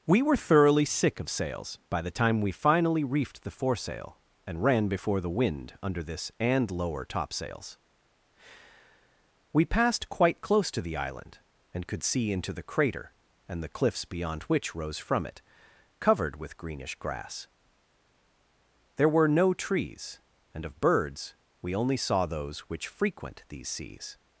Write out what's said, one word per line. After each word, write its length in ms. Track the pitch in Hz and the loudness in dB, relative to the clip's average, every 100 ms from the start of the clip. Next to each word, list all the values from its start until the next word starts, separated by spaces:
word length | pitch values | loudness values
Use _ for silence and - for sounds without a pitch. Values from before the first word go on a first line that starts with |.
| - | 6
We 160 | 208 | 4
were 140 | 294 285 | 6 2
thoroughly 480 | - 151 147 147 | 6 8 8 6
sick 340 | 151 - 170 - | 2 2 0 0
of 100 | 76 | -6
sails 480 | - 78 53 52 - _ | -4 -4 -4 -10 -14 _
by 100 | 87 | -4
the 80 | 85 | -2
time 320 | - 113 110 | 2 2 4
we 100 | 104 | 0
finally 520 | - 151 165 165 160 | 2 2 4 2 0
reefed 400 | 139 143 127 - | 0 -2 -2 -6
the 80 | - | -12
foresail 680 | - 131 120 - 58 - - _ _ - | -4 -2 -2 -4 -8 -10 -16 _ _ -8
and 160 | 85 | 0
ran 240 | 117 120 104 | 2 4 2
before 340 | 95 - 98 | 0 0 0
the 80 | 87 | 0
wind 480 | 92 120 73 62 - | 0 0 -2 -10 -8
under 180 | 98 87 | -6 -4
this 300 | 78 80 - _ | -6 -8 -10 _
and 320 | 117 131 107 | 0 2 0
lower 340 | 90 87 71 | -2 -4 -4
topsails. 720 | - 95 73 - - 50 - - _ _ _ _ _ _ - - - - - _ _ _ _ _ _ | -6 -6 -4 -6 -8 -10 -14 -20 _ _ _ _ _ _ -20 -20 -20 -20 -20 _ _ _ _ _ _
We 100 | 147 | 2
passed 460 | 165 214 240 - - | 4 4 2 0 -6
quite 320 | - 175 - | 2 2 2
close 300 | - 208 180 | 2 2 2
to 100 | - | -4
the 160 | 85 78 | -4 -4
island 420 | 67 65 - - _ _ _ | -4 -8 -14 -20 _ _ _
and 140 | 95 | -8
could 160 | - 95 | -6 -4
see 300 | - 131 107 | -2 0 0
into 200 | 95 95 | -2 -4
the 120 | 85 | -8
crater, 500 | - - 143 80 - _ _ _ - | -4 0 0 -2 -12 _ _ _ -10
and 160 | 85 | -8
the 60 | 80 | -6
cliffs 360 | - 123 - | 0 0 0
beyond 380 | - 85 85 78 | -8 -6 -4 -6
which 300 | - - - | -2 -2 -2
rose 240 | 85 78 78 | -6 -6 -8
from 260 | - 123 | -2 -2
it, 200 | 78 - _ _ - _ _ _ | -2 -10 _ _ -20 _ _ _
covered 400 | - 185 80 73 | 2 2 0 -4
with 180 | 73 - | -12 -10
greenish 380 | 82 73 - | -10 -8 -10
grass. 520 | - 80 65 - - - _ _ _ _ _ _ _ _ _ _ _ _ _ _ | -6 -6 -6 -8 -14 -16 _ _ _ _ _ _ _ _ _ _ _ _ _ _
There 140 | - 151 | 2 4
were 180 | 160 156 | 6 6
no 260 | 151 190 | 6 4
trees, 680 | 180 - 190 78 57 - - _ _ _ | 2 -2 -2 -2 -8 -14 -16 _ _ _
and 140 | 80 | -10
of 160 | 78 - | -10 0
birds 540 | 156 147 76 69 - _ _ _ | 4 4 0 -6 -14 _ _ _
we 140 | 90 | -4
only 220 | 95 123 131 | -2 0 -2
saw 280 | - 101 | 0 0
those 360 | 87 78 73 73 | 0 -2 -6 -8
which 260 | - 82 - | -8 -8 -8
frequent 560 | - 202 - 67 - - | -2 -4 -2 -14 -14 -16
these 200 | 71 - | -12 -8
seas. 480 | - 60 50 - - _ _ | -8 -10 -14 -16 -18 _ _